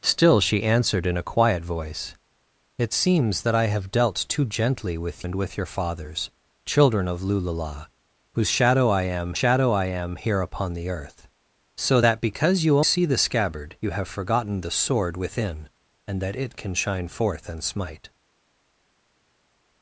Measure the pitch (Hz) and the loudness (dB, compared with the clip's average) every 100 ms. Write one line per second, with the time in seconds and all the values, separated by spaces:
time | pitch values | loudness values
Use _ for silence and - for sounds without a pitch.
0 | - - 170 117 - 104 110 117 117 98 | -2 4 6 6 4 0 2 2 2 0
1 | 87 87 - - 113 90 85 82 80 78 | 0 -2 -2 2 4 2 -4 -6 -6 -10
2 | - - _ _ _ _ _ - 117 - | -12 -16 _ _ _ _ _ -4 -2 0
3 | 180 180 117 95 120 113 113 104 95 120 | 2 4 4 2 2 2 2 0 0 2
4 | 120 - - - 123 - 117 131 98 82 | 2 0 -4 -2 -2 0 0 0 -4 -4
5 | 85 - 90 92 95 - 90 - 87 85 | -4 -6 -6 -2 -4 -4 -4 -2 -4 -4
6 | 78 78 - _ _ _ - - 139 107 | -8 -8 -10 _ _ _ -2 4 6 4
7 | 90 87 95 101 90 82 78 73 76 _ | 0 -2 0 0 0 -2 -4 -8 -14 _
8 | _ _ _ - 107 - 123 131 123 98 | _ _ _ -2 0 4 4 4 4 2
9 | 92 87 87 87 123 127 131 104 92 90 | 2 -2 -2 0 2 4 4 2 0 -2
10 | 87 87 113 98 95 - 95 85 87 87 | -4 -4 0 0 -2 -4 -4 -4 -4 -6
11 | 73 - - _ _ _ _ - - 127 | -8 -18 -20 _ _ _ _ -8 2 4
12 | 117 110 113 - 156 190 160 143 151 180 | 4 2 -2 0 0 2 4 4 4 0
13 | 170 127 - 120 98 80 76 - 107 87 | 0 0 0 0 -2 -4 -12 -6 -4 -4
14 | 92 - 92 117 104 98 85 - - 123 | -6 -6 -2 -2 0 -4 -2 -4 0 0
15 | 90 87 90 - 104 78 76 _ _ _ | 0 -2 -4 -4 -4 -6 -12 _ _ _
16 | - 95 92 113 131 - 101 87 - 92 | -6 -4 -4 -4 -8 -6 -6 -4 -2 -4
17 | 87 - 110 80 - 82 - 104 87 80 | -4 -2 -2 -2 -8 -8 -6 -6 -8 -10
18 | - _ _ _ _ _ _ _ _ _ | -20 _ _ _ _ _ _ _ _ _
19 | _ _ _ _ _ _ _ _ | _ _ _ _ _ _ _ _